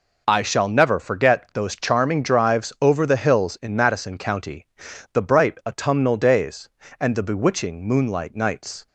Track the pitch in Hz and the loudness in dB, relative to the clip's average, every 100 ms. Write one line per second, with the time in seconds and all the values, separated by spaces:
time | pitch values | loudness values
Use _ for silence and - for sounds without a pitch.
0 | _ _ - 104 98 127 101 113 151 95 | _ _ 0 0 0 0 2 4 4 2
1 | - 98 131 113 _ 113 101 - - 120 | -2 2 4 4 _ -6 -6 -6 -2 0
2 | 131 160 131 123 113 113 - - 143 147 | 2 -2 0 2 2 0 -2 0 2 2
3 | 151 131 151 120 90 - 117 104 120 104 | 0 0 2 2 0 -6 -6 0 0 0
4 | 95 92 - 101 - 71 _ _ - - | -8 -8 -6 -6 -6 -14 _ _ -20 -20
5 | - 120 92 143 135 - - - - 143 | -4 -4 2 4 4 -2 -12 -6 -2 0
6 | 131 113 123 123 76 - - _ - - | 0 2 2 2 0 -10 -20 _ -20 -6
7 | 131 113 98 101 143 - 92 85 98 131 | -2 -2 -4 -2 -2 -2 -8 -8 -2 -2
8 | 127 92 80 104 110 82 - - _ | 0 -4 -8 -4 -4 -4 -12 -18 _